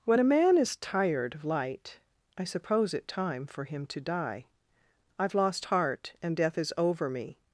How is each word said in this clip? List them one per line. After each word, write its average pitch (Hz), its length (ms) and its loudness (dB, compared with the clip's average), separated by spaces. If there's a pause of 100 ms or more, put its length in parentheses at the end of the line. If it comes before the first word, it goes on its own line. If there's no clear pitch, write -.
When 226 160 4
a 254 60 6
man 330 340 6
is 254 200 2
tired 156 580 0
of 151 100 -12
light, 143 560 -4 (380)
I 185 80 -6
suppose 208 480 0
it - 140 -6
time 147 400 -6
for 139 180 -10
him 143 220 -8
to - 120 -10
die. 139 460 -4 (760)
I've 190 140 -2
lost 190 340 0
heart, 165 560 -2
and 170 140 -2
death 160 220 0
is 160 200 -4
over 170 320 0
me. 127 280 -8 (160)